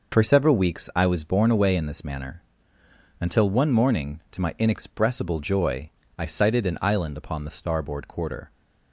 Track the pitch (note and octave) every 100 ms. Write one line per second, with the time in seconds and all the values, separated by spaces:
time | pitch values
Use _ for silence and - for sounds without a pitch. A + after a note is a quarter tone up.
0 | _ A2+ - C#3+ D3 A2+ F#2 - - F2+
1 | F#2 F2+ D#2 F#2+ A2+ A2 G2 F#2 D2+ C#2
2 | - C2+ C2+ E2+ _ _ _ _ _ _
3 | _ _ F2+ A2+ G#2 G#2 D#3 A#2 C3 G2
4 | C#2+ D2 _ - F2+ - A2 G#2 - -
5 | A2 - G2 D#2+ C#2+ G2 E2 C2 D2+ _
6 | _ - E2 - G#2+ A#2+ F#2+ E2+ G2 G#2
7 | D#2+ C#2 - D#2 D2+ - E2+ D#2+ D2+ D2
8 | - - E2 - - _ _ _ _